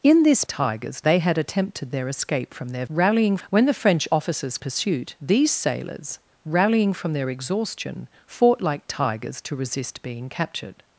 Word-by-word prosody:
In 315 +3 +8
this 300 -4 +5
tigers 110 0 -3
they 160 +4 +4
had 170 -1 +1
attempted 190 -4 -3
their 130 -2 -3
escape 135 0 -3
from 125 - -10
their 125 0 -5
rallying. 200 +5 +3
When 210 +4 +5
the 285 - +4
French 195 - +2
officers 155 -4 -1
pursuit, 135 +1 -3
these 240 - +3
sailors, - - -3 0.3
rallying 200 +4 +3
from 170 -2 -4
their 135 -3 -2
exhaustion, 135 - -5 0.2
fought 240 0 +4
like 145 -2 -2
tigers 110 -3 -3
to 145 - -6
resist 130 -1 -5
being 125 +1 -9
captured. - - -6
160 Hz, 160 wpm, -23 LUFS, 130-205 Hz, 0.3 s, In